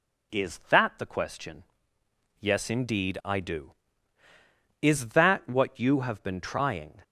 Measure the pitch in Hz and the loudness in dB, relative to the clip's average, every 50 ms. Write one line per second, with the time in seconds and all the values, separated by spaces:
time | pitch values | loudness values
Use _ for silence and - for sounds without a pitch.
0 | _ _ _ _ _ _ - 101 98 85 - - - - - 185 220 - - - | _ _ _ _ _ _ -4 -4 -4 -4 -6 -14 -2 4 4 4 4 4 -4 -10
1 | 131 - - - 85 80 - - - - 76 76 - _ _ _ _ _ _ _ | -12 -8 -4 -6 -6 -6 -8 -14 -14 -14 -16 -16 -20 _ _ _ _ _ _ _
2 | _ _ _ _ _ _ _ _ - 98 101 101 - - 113 123 127 117 113 101 | _ _ _ _ _ _ _ _ 0 0 0 0 0 -2 -2 -2 -2 -2 -2 -2
3 | 92 92 90 - - 98 101 98 87 87 85 78 67 67 _ _ _ _ _ _ | -2 -2 -6 -6 -6 -4 -4 -4 -4 -4 -8 -8 -8 -14 _ _ _ _ _ _
4 | _ _ _ _ _ - - - _ _ _ _ _ _ _ _ - 147 156 131 | _ _ _ _ _ -20 -20 -20 _ _ _ _ _ _ _ _ 2 2 2 2
5 | 123 110 - 160 165 185 190 190 - - 123 131 127 - - - 113 131 143 139 | -4 2 4 6 6 6 4 2 -2 -2 0 0 0 0 -2 -2 2 2 2 2
6 | 127 127 110 101 _ 98 92 90 - - - 127 139 139 107 82 76 78 - - | 0 -4 -6 -6 _ -6 -6 -6 -8 -6 -4 -2 -2 -2 -2 -6 -10 -14 -20 -20
7 | - _ | -20 _